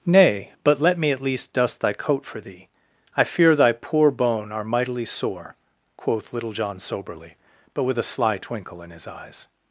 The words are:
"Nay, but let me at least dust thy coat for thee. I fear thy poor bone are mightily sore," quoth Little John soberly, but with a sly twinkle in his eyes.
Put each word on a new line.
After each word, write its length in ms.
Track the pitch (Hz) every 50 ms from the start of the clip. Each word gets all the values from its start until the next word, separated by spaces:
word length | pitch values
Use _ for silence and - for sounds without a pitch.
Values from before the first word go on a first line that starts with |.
| _
"Nay, 480 | 170 175 196 185 131 104 101 101 - - _ _
but 180 | 147 147 127
let 160 | 147 180 180
me 140 | 170 160 147
at 100 | 135 131
least 320 | 135 135 131 123 - - -
dust 280 | 131 123 117 - -
thy 120 | - 107 104
coat 320 | - - - 143 135 -
for 160 | - - 110
thee. 280 | 98 101 95 92 95 _ _ _ _ _ _ _ _ _ _
I 80 | 135 127
fear 320 | - - - 170 165 160
thy 160 | 143 135 120
poor 380 | 117 - - - - 151 151 147
bone 420 | 127 117 127 120 117 110 104 104
are 120 | 107 110 107
mightily 420 | 110 117 120 123 123 123 123 117
sore," 500 | - - - - 113 95 87 85 - - _ _ _ _ _ _ _ _
quoth 380 | - - 135 117 110 - - -
Little 200 | 120 113 113 104
John 260 | 107 110 101 98 92
soberly, 560 | - - 113 101 95 90 85 80 82 87 - _ _ _ _ _ _ _ _
but 100 | 151 131
with 160 | 127 131 120
a 40 | -
sly 340 | - - - 120 110 107
twinkle 440 | 98 - - 120 107 92 - 92 87
in 80 | 87 85
his 160 | 85 82 -
eyes. 420 | 110 92 92 87 - - - - _ _ _ _ _